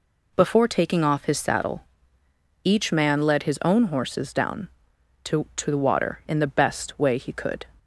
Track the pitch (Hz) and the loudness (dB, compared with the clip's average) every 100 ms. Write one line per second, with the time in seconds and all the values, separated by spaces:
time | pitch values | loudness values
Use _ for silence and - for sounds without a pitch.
0 | _ _ _ - 175 226 233 - 170 175 | _ _ _ 2 4 4 2 2 0 2
1 | 151 143 - 143 - 113 - - - _ | 2 0 -2 -4 -2 -2 -2 -8 -14 _
2 | _ _ _ _ _ _ 185 208 - 160 | _ _ _ _ _ _ 0 0 0 0
3 | 151 147 151 147 156 143 165 214 220 139 | 2 2 2 2 0 -2 2 2 2 -2
4 | 120 - 139 - 110 - 180 _ _ _ | -4 -6 -4 -2 -4 -6 -12 _ _ _
5 | _ _ - 156 - - - 143 135 85 | _ _ -4 -4 -4 -8 -4 0 2 0
6 | - - - 151 147 - 139 - - - | -2 -8 -4 -2 0 2 2 0 -12 -2
7 | 139 123 - - - - - _ | 0 0 -6 -8 -8 -8 -14 _